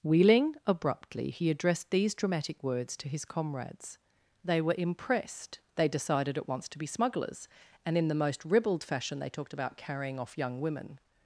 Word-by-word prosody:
Wheeling 215 - +8
abruptly, 170 - -1
he 165 - 0
addressed 170 +3 +1
these 200 +2 +3
dramatic 170 -8 -2
words 125 -2 -2
to 145 - -8
his 150 0 -4
comrades. 150 -4 -6 0.4
They 175 -2 +3
were 165 +2 +2
impressed; 180 +7 -2 0.2
they 160 - +5
decided 140 -2 0
at - - -4
once 130 -1 -4
to 150 - -13
be 155 - -5
smugglers, 240 - -2 0.4
and 165 0 +1
in 165 -1 +4
the 155 - +1
most 150 +1 0
ribald 200 -1 +3
fashion 140 0 -3
they - - -5
talked 150 0 -9
about 135 -4 -5
carrying 140 -2 -5
off 125 - -8
young 125 0 -3
women. 150 -2 -5
155 Hz, 175 wpm, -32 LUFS, 140-175 Hz, 0.4 s, Wheeling